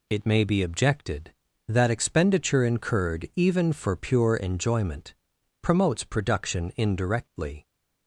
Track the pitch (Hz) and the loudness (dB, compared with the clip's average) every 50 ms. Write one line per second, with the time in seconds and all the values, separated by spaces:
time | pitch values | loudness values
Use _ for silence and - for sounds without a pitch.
0 | _ _ 107 101 - 110 107 110 107 98 104 98 92 82 82 - 123 139 143 - | _ _ -4 -2 0 2 2 2 2 2 2 0 0 -2 -2 0 0 0 0 -2
1 | _ - 78 73 78 - _ _ _ _ _ _ _ - 110 123 123 117 117 - | _ -8 -8 -8 -10 -16 _ _ _ _ _ _ _ 0 2 2 2 2 2 -2
2 | - - - 156 175 202 196 170 - - - 135 123 117 120 113 - - - 101 | -4 0 2 2 4 4 2 2 0 2 2 2 2 2 0 -2 -2 -2 0 0
3 | 90 85 82 85 85 - _ 175 175 185 175 185 170 165 147 - - 101 92 - | 0 0 -2 -4 -8 -8 _ 0 2 2 2 2 0 0 0 -2 -2 -2 -2 -2
4 | - - 131 120 117 113 113 - - 92 92 87 - 117 117 117 104 87 73 69 | -2 0 0 2 2 2 2 0 0 -4 -4 -2 -2 0 0 0 0 -2 -4 -8
5 | - - _ _ _ _ _ _ _ _ _ _ - - 170 180 196 165 110 - | -12 -18 _ _ _ _ _ _ _ _ _ _ -2 0 2 2 2 0 0 -4
6 | - _ - 113 98 - 107 98 - - - 92 85 90 - - 113 104 98 87 | -8 _ -4 -4 0 0 -2 -2 -2 -4 -4 -4 -4 -4 -4 -2 0 0 0 -2
7 | 95 90 107 120 - _ _ - 78 71 73 71 _ _ _ _ _ _ _ _ | -2 -2 -2 -4 -4 _ _ -8 -8 -8 -8 -12 _ _ _ _ _ _ _ _
8 | _ | _